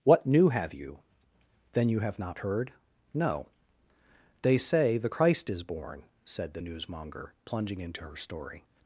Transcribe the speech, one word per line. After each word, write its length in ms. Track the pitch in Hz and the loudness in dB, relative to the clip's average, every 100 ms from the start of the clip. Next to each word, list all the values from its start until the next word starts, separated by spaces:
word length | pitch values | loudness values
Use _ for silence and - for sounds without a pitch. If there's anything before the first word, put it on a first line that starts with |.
"What 220 | - 165 | 8 6
new 240 | 135 143 180 | 6 6 6
have 240 | 113 82 | 4 -4
you?" 260 | 67 69 71 _ _ _ _ _ _ _ | -8 -12 -14 _ _ _ _ _ _ _
"Then 140 | 120 120 | 0 2
you 120 | 110 | 0
have 180 | 104 98 | -2 -4
not 220 | 92 - | -10 -6
heard?" 340 | 101 104 127 _ _ _ _ | -4 -2 -4 _ _ _ _
"No." 360 | 147 165 76 - _ _ _ _ _ _ _ _ _ | -2 -2 -2 -8 _ _ _ _ _ _ _ _ _
"They 160 | 127 131 | 2 4
say 400 | - 165 131 117 | 4 4 4 2
the 120 | 113 | -2
Christ 420 | - 165 170 - | 2 4 4 -2
is 120 | 90 | -6
born," 440 | 87 82 73 71 - _ | -6 -10 -10 -14 -18 _
said 300 | - - 82 | -8 -6 -6
the 80 | 85 | -8
newsmonger, 720 | 85 82 - 80 76 - - _ - | -10 -10 -10 -10 -10 -12 -16 _ -8
plunging 340 | 113 104 95 | -6 -4 -6
into 220 | 85 - | -8 -10
her 140 | 80 76 | -12 -10
story. 480 | - 85 67 78 _ _ | -8 -8 -10 -14 _ _